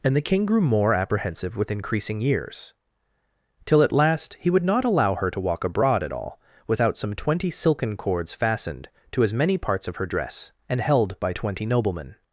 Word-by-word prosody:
And 135 0 +3
the 145 - +4
king 190 +6 +1
grew 220 +1 +3
more 110 - +3
apprehensive 95 0 -2
with 105 0 -2
increasing 105 +1 -3
years, 140 +2 -2 0.9
till 150 -1 +6
at - - +2
last 155 +3 +2
he 175 - 0
would 185 0 +4
not 200 +8 +2
allow 165 - +3
her 95 -2 -1
to 95 - -6
walk 90 -3 -2
abroad 105 +5 +2
at - - -6
all - - -8 0.3
without - - +1
some 105 - -3
twenty 165 - -1
silken 135 -10 0
cords 85 -5 -3
fastened 110 -2 -2 0.2
to 125 - +2
as 110 -1 +1
many 160 +11 +2
parts 95 - -3
of 90 -2 -7
her - - -3
dress, - - -5 0.2
and 125 -1 -1
held 115 -11 +2
by 90 - -2
twenty 105 +2 -5
noblemen. 100 - -1
110 Hz, 195 wpm, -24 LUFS, 100-150 Hz, 0.9 s, till